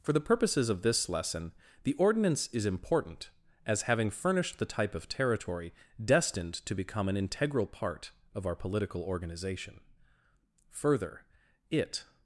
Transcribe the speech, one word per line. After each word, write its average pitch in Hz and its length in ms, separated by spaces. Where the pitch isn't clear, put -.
For 151 120
the 151 80
purposes 160 480
of 92 120
this 113 260
lesson 82 460
the 139 100
ordinance 202 540
is 110 180
important 95 640
as 107 160
having 113 260
furnished 180 480
the 139 80
type 104 300
of 82 120
territory 90 640
destined 107 520
to - 180
become 95 340
an 98 100
integral 110 500
part - 440
of 92 140
our 87 80
political 98 480
organization. 90 800
Further, 120 560
it - 360